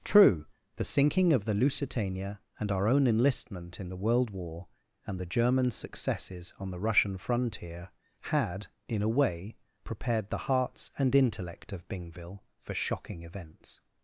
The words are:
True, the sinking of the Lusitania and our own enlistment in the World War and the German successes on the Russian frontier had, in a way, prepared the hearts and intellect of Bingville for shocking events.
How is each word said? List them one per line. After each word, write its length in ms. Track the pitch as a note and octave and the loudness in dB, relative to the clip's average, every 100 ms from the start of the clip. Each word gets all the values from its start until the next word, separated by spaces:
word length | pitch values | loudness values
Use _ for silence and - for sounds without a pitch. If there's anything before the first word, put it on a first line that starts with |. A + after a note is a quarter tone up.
True, 420 | - G#3 E3+ E2 - _ _ | 6 8 8 6 -6 _ _
the 100 | - | -4
sinking 460 | G#2 - C#3+ F#3 F3+ | 0 4 4 4 4
of 140 | C3+ | 4
the 80 | G#2 | 2
Lusitania 880 | G2+ C#3 - C3 - G2 F#2 G2 G#2 _ - | 2 2 0 -2 -2 -2 -4 -6 -8 _ -6
and 120 | G#2 | -2
our 160 | F#2+ G#2 | 0 2
own 200 | C#3 C3 | 4 4
enlistment 720 | A2 C3 - - F#2 F2 F#2 | 4 4 2 -4 -10 -8 -8
in 100 | F#2 | -6
the 60 | |
World 340 | F#2 G#2 A#2+ A#2+ | -2 0 2 0
War 380 | F#2+ E2+ E2 F2+ _ _ _ | -4 -6 -8 -12 _ _ _
and 140 | - F#2+ | -8 -6
the 80 | F2+ | -2
German 460 | A#2 A#2+ C3 B2+ | 0 2 2 0
successes 800 | - - - - A#2+ - F2+ F2 - | -2 -6 -4 -4 -2 -4 -6 -10 -6
on 120 | F#2+ | -6
the 80 | F2+ | -2
Russian 380 | G#2+ G#2+ G2+ F#2+ | 0 0 0 -4
frontier 720 | - A#2+ B2 - E2+ E2+ F#2 _ _ _ | -2 0 0 -4 -8 -10 -12 _ _ _
had, 460 | - D3+ G#2 F2+ - _ - | -2 0 0 -4 -10 _ -4
in 140 | G#2+ | 0
a 80 | G#2 | 2
way, 480 | A#2+ B2 E2+ G2 - _ _ | 2 2 0 -10 -14 _ _
prepared 460 | - A2 B2+ A2+ G#2 | -8 -4 0 0 0
the 100 | G2+ - | -6 0
hearts 420 | C3 B2+ - - - | 0 0 -4 -8 0
and 180 | C3 C#3 | 4 6
intellect 560 | B2+ - F2 - - | 4 0 -6 -8 -8
of 160 | F#2 - | -8 -6
Bingville 520 | F#2+ E2+ E2+ E2+ G2+ _ _ | -8 -8 -10 -10 -12 _ _
for 140 | - | -6
shocking 500 | F#2+ - A2 - F2 | -4 -2 -4 -6 -10
events. 580 | E2 F#2+ D#2+ D#2 - - _ _ | -8 -8 -10 -12 -12 -12 _ _